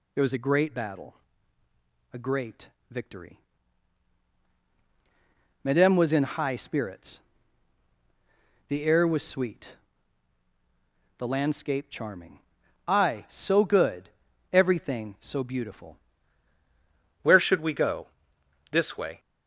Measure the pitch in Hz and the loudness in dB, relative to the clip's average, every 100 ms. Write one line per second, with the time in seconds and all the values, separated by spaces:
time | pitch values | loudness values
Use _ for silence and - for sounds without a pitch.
0 | _ - 135 123 131 143 151 123 107 95 | _ -2 -2 -2 0 0 0 -4 -8 -10
1 | 76 _ _ _ _ _ _ _ _ _ | -16 _ _ _ _ _ _ _ _ _
2 | _ 127 120 135 117 - - _ _ 120 | _ -8 -4 -4 -4 -14 -20 _ _ -10
3 | - 98 85 - _ _ _ _ _ _ | -10 -14 -16 -20 _ _ _ _ _ _
4 | _ _ _ _ _ _ _ _ _ _ | _ _ _ _ _ _ _ _ _ _
5 | _ _ _ _ _ _ 139 147 190 185 | _ _ _ _ _ _ 0 6 6 6
6 | 165 151 135 - 139 127 - 151 107 95 | 4 2 0 -2 -4 -6 -4 -4 -4 -8
7 | - - _ _ _ _ _ _ _ _ | -16 -16 _ _ _ _ _ _ _ _
8 | _ _ _ _ _ _ _ 147 151 165 | _ _ _ _ _ _ _ -4 2 4
9 | 170 156 - 135 123 - - - _ _ | 4 0 -2 -4 -6 -6 -20 -20 _ _
10 | _ _ _ _ _ _ _ _ _ _ | _ _ _ _ _ _ _ _ _ _
11 | _ _ 120 131 143 147 - 139 - - | _ _ -4 -2 -2 -4 -4 -6 -6 -12
12 | 110 92 82 73 _ _ _ _ - 202 | -10 -10 -16 -20 _ _ _ _ 0 2
13 | 175 110 - - - 196 196 196 139 90 | 2 -2 -12 -10 2 2 4 4 4 0
14 | 95 _ _ _ _ 185 180 175 - 120 | -16 _ _ _ _ 4 4 0 -2 -6
15 | 110 98 - 139 123 127 107 - 85 78 | -8 -12 -8 -6 -4 -4 -6 -10 -20 -20
16 | _ _ _ _ _ _ _ _ _ _ | _ _ _ _ _ _ _ _ _ _
17 | _ _ 147 180 - 180 156 151 131 85 | _ _ 6 6 6 0 0 -2 -2 -2
18 | - _ _ _ _ _ _ 160 156 - | -10 _ _ _ _ _ _ 0 0 -6
19 | 80 82 _ _ | -8 -8 _ _